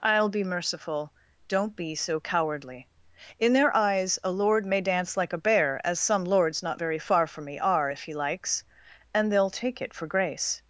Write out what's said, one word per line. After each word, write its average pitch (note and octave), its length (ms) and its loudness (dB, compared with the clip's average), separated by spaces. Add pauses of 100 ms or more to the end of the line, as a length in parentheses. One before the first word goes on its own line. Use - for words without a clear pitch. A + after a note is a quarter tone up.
"I'll G#3+ 260 2
be G3+ 140 -2
merciful; E3+ 680 -4 (360)
don't G3+ 260 0
be D#3+ 180 -6
so D#3+ 280 -4
cowardly. C#3+ 680 -4 (500)
In A#3 140 4
their C4+ 240 4
eyes G3 480 2
a F#3 80 0
lord G3+ 340 2
may G3 140 0
dance F3+ 380 0
like F3+ 160 -2
a F3 40 -4
bear E3 460 2
as F3 160 -2
some G3+ 240 2
lords F3 400 2
not E3 160 -4
very D#3+ 220 -2
far E3+ 280 2
from D3+ 180 -12
me C#3+ 140 -10
are D#3+ 300 2
if C#3 160 -6
he D#3 100 -10
likes, D3 520 -4 (480)
and G#3+ 180 2
they'll G3 200 4
take B3 280 -4
it - 140 -6
for E3 120 -8
grace. D#3+ 640 -2